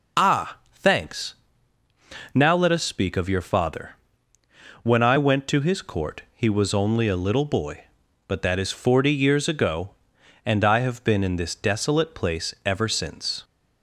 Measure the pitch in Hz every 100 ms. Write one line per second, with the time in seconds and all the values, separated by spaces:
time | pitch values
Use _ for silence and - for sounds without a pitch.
0 | _ - 190 131 80 - _ _ 190 160
1 | 78 - - - _ _ _ _ _ _
2 | _ - - 131 147 180 175 165 - -
3 | 95 95 90 95 - 101 82 - - -
4 | _ _ _ _ _ _ - - 113 117
5 | 120 139 139 135 139 147 147 190 - -
6 | 76 - - _ 113 104 101 104 101 113
7 | 113 90 92 120 147 107 73 73 _ _
8 | _ _ - 98 92 92 95 - 123 127
9 | 143 147 139 143 143 151 95 82 92 _
10 | _ _ _ _ - 104 104 113 127 117
11 | - 101 95 87 85 - 107 101 - 151
12 | 160 - 92 82 - - 101 98 110 -
13 | 78 - - - - _ _ _